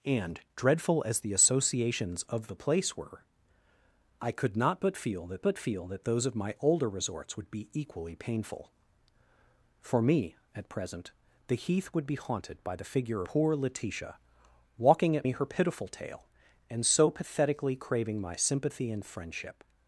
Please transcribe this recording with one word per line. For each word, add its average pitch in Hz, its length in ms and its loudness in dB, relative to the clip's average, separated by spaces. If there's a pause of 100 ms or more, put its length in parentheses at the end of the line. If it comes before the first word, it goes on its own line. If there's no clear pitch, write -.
And, 107 380 -2 (140)
dreadful 160 500 4
as 113 140 0
the 101 140 -4
associations 117 880 2
of 113 240 -4
the 95 80 -8
place 165 420 0
were, - 260 -12 (1000)
I 120 100 0
could 107 240 0
not 139 240 4
but 196 180 0
feel 90 300 -4
that 92 180 -10
but 98 180 2
feel 90 300 -4
that 95 180 -8
those 117 220 2
of 120 80 -2
my 104 240 -4
older 147 300 4
resorts 90 480 -6
would 101 140 -10
be 110 220 -8
equally 85 420 -6
painful. - 580 -6 (1080)
For 120 200 2
me, 120 360 2 (180)
at 104 140 -10
present, 87 440 -8 (340)
the 127 80 0
Heath 180 380 -2
would 151 140 -2
be 143 100 -2
haunted - 480 -6
by 90 100 -4
the 85 100 -8
figure 113 380 -2
poor 156 320 2
Letitia, 127 640 -4 (600)
walking 156 380 6
at 131 120 0
me 127 100 2
her 139 140 0
pitiful 175 420 0
tale - 400 -12 (420)
and 117 160 -4
so 156 240 6
pathetically 143 680 0
craving 110 440 0
my 87 160 -4
sympathy 139 540 0
and 107 140 -4
friendship. - 600 -10 (240)